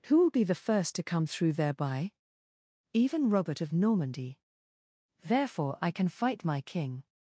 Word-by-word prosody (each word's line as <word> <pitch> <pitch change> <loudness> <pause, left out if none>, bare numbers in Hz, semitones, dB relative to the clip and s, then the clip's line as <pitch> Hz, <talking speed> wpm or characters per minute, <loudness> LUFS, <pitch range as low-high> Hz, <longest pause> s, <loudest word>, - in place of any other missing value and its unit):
Who 295 +5 +6
will 345 -1 +7
be 255 -6 +3
the 185 -3 +1
first 195 -3 0
to 180 - -2
come 165 -2 0
through 160 +1 0
thereby? 145 +2 -2 0.8
Even 260 +4 +3
Robert 180 -8 +1
of 165 - -4
Normandy. 145 - 0 0.8
Therefore 225 - 0
I 170 - +1
can 190 0 0
fight 235 +5 -2
my 150 -4 -1
King." 135 -4 -6
175 Hz, 155 wpm, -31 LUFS, 145-225 Hz, 0.8 s, will